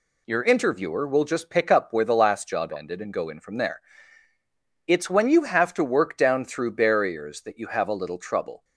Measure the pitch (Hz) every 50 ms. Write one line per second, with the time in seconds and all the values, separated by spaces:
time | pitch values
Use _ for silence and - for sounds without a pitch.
0 | _ _ _ _ _ - 113 117 123 233 254 247 - 190 117 95 95 80 80 104
1 | 143 143 135 147 147 147 165 156 - _ - 175 170 - 196 143 - - - 113
2 | 110 107 117 113 110 104 101 - - - 95 85 82 80 78 73 76 76 90 92
3 | 107 104 95 98 82 80 76 78 _ - 101 123 117 82 - - _ _ _ -
4 | - _ - - _ _ _ _ _ _ _ _ _ _ _ _ _ - 175 175
5 | - - 185 202 220 262 311 339 294 240 185 170 175 170 - - 156 123 123 143
6 | 160 - - - - 131 131 131 131 - - - 120 117 110 - 113 110 110 107
7 | 101 95 85 76 73 76 73 - _ 110 - - 113 - - 110 98 92 107 95
8 | 92 87 90 90 - - 113 87 - - - - _ _ _